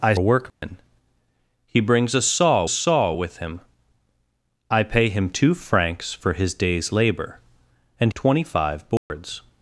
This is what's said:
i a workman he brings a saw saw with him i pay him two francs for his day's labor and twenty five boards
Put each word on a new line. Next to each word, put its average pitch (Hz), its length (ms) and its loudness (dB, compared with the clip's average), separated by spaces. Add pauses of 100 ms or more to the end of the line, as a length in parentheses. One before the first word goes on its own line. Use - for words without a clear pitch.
i 110 120 4
a 90 80 2
workman - 580 -2 (880)
he 120 140 0
brings 120 340 2
a 123 60 2
saw 135 460 2
saw 120 460 0
with 85 260 -6
him 85 240 -10 (1080)
i 110 140 2
pay 117 260 2
him 95 180 0
two 151 280 2
francs 85 580 -2
for 90 200 -4
his 90 200 -2
day's 87 380 -2
labor 98 480 -2 (600)
and 113 140 2
twenty 143 300 0
five 76 440 -4
boards - 540 -8 (200)